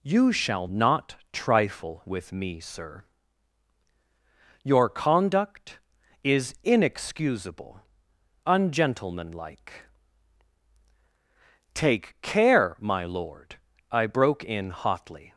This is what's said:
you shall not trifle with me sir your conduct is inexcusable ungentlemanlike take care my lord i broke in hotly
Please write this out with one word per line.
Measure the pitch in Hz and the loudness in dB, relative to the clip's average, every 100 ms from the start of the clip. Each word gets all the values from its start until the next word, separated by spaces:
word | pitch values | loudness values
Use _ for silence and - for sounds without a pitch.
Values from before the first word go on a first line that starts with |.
you | 135 214 262 | 0 2 4
shall | 214 - 98 | 2 -2 -4
not | 90 98 117 156 - - _ | -4 2 2 2 -4 -20 _
trifle | - - 110 104 - 82 80 | -8 2 4 2 -6 -12 -12
with | - 92 - | -8 -10 -8
me | 95 95 82 | -8 -6 -8
sir | - - 80 76 _ _ _ _ _ _ _ _ _ _ _ _ _ _ _ _ | -14 -14 -14 -16 _ _ _ _ _ _ _ _ _ _ _ _ _ _ _ _
your | 135 131 117 | 2 4 4
conduct | - 151 170 196 196 202 - - - _ _ _ _ | 2 2 4 4 0 -2 -10 -20 -20 _ _ _ _
is | 139 139 123 - | 0 0 -2 -6
inexcusable | - 233 156 - - - 151 117 98 82 - - _ _ _ _ _ _ | 2 2 2 -2 -14 -6 -4 -4 -8 -14 -18 -20 _ _ _ _ _ _
ungentlemanlike | - 185 190 143 151 120 95 87 82 82 80 90 - - - _ _ _ _ _ _ _ _ _ _ _ _ _ _ _ _ _ _ | 0 0 0 0 0 -2 -8 -10 -10 -12 -14 -16 -20 -20 -20 _ _ _ _ _ _ _ _ _ _ _ _ _ _ _ _ _ _
take | - 156 110 - _ | -2 0 0 -4 _
care | - 202 240 240 92 - | -2 2 4 4 2 -2
my | 104 95 | -4 -2
lord | 87 90 82 76 - - _ _ _ | -2 -6 -8 -12 -20 -20 _ _ _
i | 117 110 | 0 0
broke | 127 135 143 | 2 2 2
in | - 107 95 | -6 -6 -6
hotly | 90 107 92 - 78 - | -2 -2 -2 -6 -20 -18